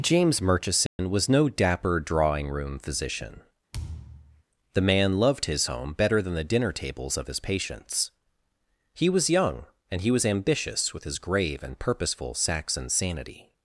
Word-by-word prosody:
James 165 - +4
Murchison 90 0 +2
was 100 +2 +1
no 145 +3 +5
dapper 90 -5 +1
drawing 75 -2 0
room 70 -1 -7
physician. - - -6 1.3
The 100 - +3
man 95 0 +4
loved 140 +4 +3
his 75 -4 +1
home 70 +5 -5
better 105 +4 +3
than 90 -2 -6
the 80 -1 -3
dinner 120 +4 +1
tables 70 -4 -5
of - - -7
his - - -4
patients. 95 -1 -2 0.8
He 165 - +1
was 185 -4 +3
young, 185 +2 +1 0.2
and 90 - -5
he 115 +4 +2
was 125 -1 +3
ambitious 100 -2 0
with - - -12
his - - -5
grave 90 -8 -2
and 65 0 -12
purposeful - - -3
Saxon 65 -1 -1
sanity. 90 -4 -2
95 Hz, 155 wpm, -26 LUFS, 75-110 Hz, 1.3 s, no